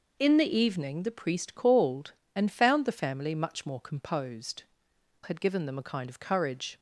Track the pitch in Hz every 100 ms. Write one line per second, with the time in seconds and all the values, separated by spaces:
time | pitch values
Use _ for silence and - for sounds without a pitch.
0 | _ _ 285 302 294 220 226 185 139 151
1 | 202 - - 175 - - 247 254 147 131
2 | 147 _ _ 196 202 - 240 294 254 -
3 | 143 135 147 160 160 - - 131 - 143
4 | - 156 131 117 - - _ _ _ _
5 | _ _ - 165 196 185 147 135 - 139
6 | 123 - - 190 147 131 - -